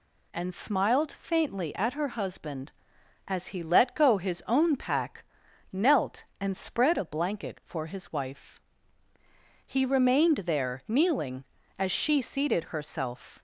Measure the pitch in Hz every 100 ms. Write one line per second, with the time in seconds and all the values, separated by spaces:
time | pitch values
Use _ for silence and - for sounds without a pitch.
0 | _ _ _ 180 180 - - 196 202 262
1 | 302 - - 330 - 196 160 - 226 277
2 | 285 226 196 - 151 135 135 _ _ _
3 | _ _ - 190 - 180 160 175 247 -
4 | 294 202 185 175 - 254 339 285 - 139
5 | 123 - - _ _ _ - 185 226 285
6 | 143 - - _ 196 190 - - 269 339
7 | 180 151 180 208 131 - _ 165 156 185
8 | - 151 131 139 - - _ _ _ _
9 | _ _ _ _ _ _ _ 269 262 269
10 | 254 269 339 262 175 151 127 127 - 240
11 | 359 233 135 131 - _ _ - 190 -
12 | - 294 233 262 285 190 - 156 147 -
13 | 127 123 - -